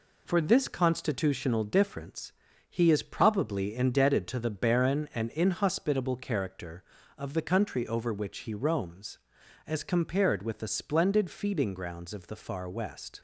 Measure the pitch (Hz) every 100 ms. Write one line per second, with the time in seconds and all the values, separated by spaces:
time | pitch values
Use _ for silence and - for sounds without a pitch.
0 | _ _ - 170 156 254 - - 170 165
1 | - 131 151 131 135 113 107 185 202 -
2 | 76 - - _ _ _ _ - 170 151
3 | - - 196 202 120 98 98 117 127 127
4 | 139 127 90 127 113 104 117 120 131 143
5 | 151 117 113 151 185 175 196 - - 135
6 | 127 123 - 110 95 - 85 87 _ -
7 | - - 139 156 160 185 202 127 110 117
8 | 117 104 101 - - 104 139 160 87 87
9 | 95 - _ _ - - - 156 - 175
10 | 165 185 190 98 107 - 107 - - 156
11 | 185 208 180 - 202 180 110 90 87 87
12 | 87 101 - - - 95 90 101 95 -
13 | - -